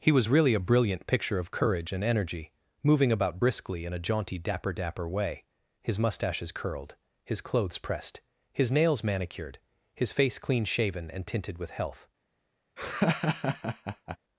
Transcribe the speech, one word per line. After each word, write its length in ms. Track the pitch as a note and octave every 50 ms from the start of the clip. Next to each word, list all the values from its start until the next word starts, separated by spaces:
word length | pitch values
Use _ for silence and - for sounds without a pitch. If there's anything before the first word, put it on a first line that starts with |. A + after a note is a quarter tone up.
He 100 | - D#3+
was 180 | D3+ C3+ A2 G#2+
really 260 | B2+ D#3+ D#3 C3+ A2+
a 140 | G2+ F#2 F2
brilliant 360 | A#2 B2 B2 G#2 F#2+ F2 -
picture 320 | - - A#2+ - - G#2
of 140 | F#2 F2 -
courage 420 | - - B2+ A#2 G2 E2+ E2+ - F#2+
and 100 | F#2 G2
energy, 500 | A#2 A#2 A2 F#2+ E2 F2+ E2 D#2 - _ _ _ _ _ _
moving 300 | - D3 D3+ C3+ C#3 B2
about 280 | A2+ G2+ G#2 F2 E2
briskly 480 | F2+ A#2+ B2+ - - - - F#2 E2+ E2
in 80 | E2+ F2+
a 60 | F2
jaunty, 400 | E2 - A2 G#2+ G2+ - F#2+ F2
dapper 320 | E2+ G#2+ F#2+ F#2 - G2
dapper 380 | F2 F#2+ F2+ E2+ - - F2 E2+
way, 340 | F2 G2+ G2+ F2 D2+ - _ _ _ _ _ _ _ _ _
his 160 | - G#2 F#2+
mustaches 540 | A2+ A2+ - - - F#2+ E2+ - F2+ F2 -
curled, 420 | - - F#2+ D#2+ C#2+ C#2+ C#2 - _ _ _ _ _ _
his 160 | - A#2+ G#2
clothes 360 | - - - B2 G#2 F2+ -
pressed, 440 | - - - F#2 D#2 - - - - _ _ _ _ _ _ _
his 180 | - C3+ A2+
nails 320 | B2+ D3 D#3+ E3+ D3+ A2 -
manicured, 560 | G#2+ G2 F#2+ F#2 E2+ - - E2 C#2 B1+ - _ _ _ _ _ _ _
his 200 | - A#2+ - -
face 260 | - C#3 B2+ - -
clean 240 | - - C3 A#2+ A2
shaven 480 | - - - A2+ G2+ F2 F2+ E2 D#2+
and 160 | - F#2+ F2+
tinted 300 | - - G#2+ - - F2
with 140 | E2+ F2 -
health. 360 | - - G2 D2 - - - _ _ _ _ _ _ _ _ _ _ _ _ _ _ - - - - - - E3 D#3 - - D#3 - - - C3 - - - A2 - - _ G#2 G#2 _ _ - - _ _ _ _